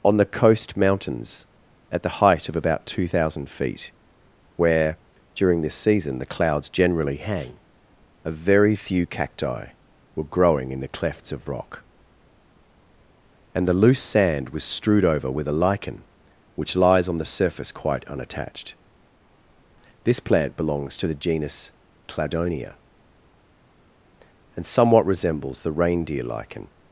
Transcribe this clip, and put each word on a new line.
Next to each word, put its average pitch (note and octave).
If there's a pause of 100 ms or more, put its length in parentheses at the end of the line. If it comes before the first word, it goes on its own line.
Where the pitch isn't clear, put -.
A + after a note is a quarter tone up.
On G#2
the G2+
coast -
mountains, F#2+ (460)
at -
the -
height F2+
of D#2+
about E2
two F2+
thousand D#2
feet - (600)
where D#2+ (360)
during F2
this D2+
season E2
the C2
clouds D2+
generally E2
hang, D2 (640)
a E2
very G2+
few F2+
cacti - (460)
were D2
growing D#2+
in C2
the C2+
clefts -
of C2+
rock; - (1700)
and F2+
the F2+
loose B2
sand D2+
was D2+
strewed G#2
over D2
with C#2+
a D2+
lichen, F2+ (520)
which -
lies F#2
on E2+
the D#2+
surface E2
quite -
unattached. - (1300)
This A#2+
plant D#2
belongs D2
to F2+
the D#2+
genus D2+ (360)
Cladonia, D#2+ (1800)
and F2
somewhat A#2
resembles D#2
the D#2+
reindeer E2
lichen. A1 (220)